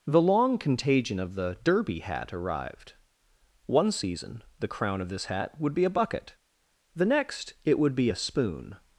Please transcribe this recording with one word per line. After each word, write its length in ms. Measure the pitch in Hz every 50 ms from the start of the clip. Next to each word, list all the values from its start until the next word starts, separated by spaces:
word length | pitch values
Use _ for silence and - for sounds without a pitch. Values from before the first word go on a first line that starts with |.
| _
The 160 | - 147 170
long 360 | 165 185 190 220 247 262 254
contagion 600 | - - 151 131 120 - 143 135 131 120 - 101 92
of 160 | 92 90 95
the 220 | 98 92 90 90 - -
"Derby" 360 | 165 180 220 226 - 87 82
hat 340 | - 98 80 62 - - -
arrived: 600 | 87 87 90 82 71 64 - - - - - - _ _ _ _ _ _ _ _ _ _ _ _ _ _
one 240 | - 117 143 190 214
season 540 | 202 - - 92 90 80 - 50 123 117 - - - _
the 80 | - -
crown 320 | - - 117 101 98 95
of 100 | 92 87
this 160 | 98 98 -
hat 340 | - 98 95 113 - - 151
would 140 | 156 147 147
be 100 | 175 180
a 60 | 185
bucket; 460 | 190 240 226 - - - - - - _ _ _ _ _ _ _ _ _ _ _ _
the 100 | 165 180
next 500 | 214 277 294 269 - - - - - - _ _
it 140 | 156 147 -
would 160 | 151 143 131
be 140 | 135 127
a 80 | 113 107
spoon. 600 | - - - - 143 127 101 80 67 60 - 101 - _ _ _